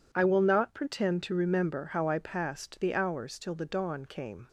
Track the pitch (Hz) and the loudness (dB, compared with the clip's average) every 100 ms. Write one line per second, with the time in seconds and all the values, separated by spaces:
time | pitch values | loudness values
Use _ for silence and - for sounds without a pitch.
0 | _ 180 185 196 190 196 226 - 285 - | _ 2 4 6 6 4 2 -4 -8 0
1 | 196 175 - 180 175 185 180 147 147 175 | 0 0 0 0 2 2 2 -2 -4 -2
2 | 160 160 - 180 160 143 - - 190 - | 0 0 -2 -4 -4 -6 -14 -4 -2 0
3 | 190 156 120 - 180 165 156 190 185 143 | 0 -2 -8 -8 -8 -6 -4 -2 -2 -6
4 | 131 - 123 101 123 | -8 -8 -8 -10 -14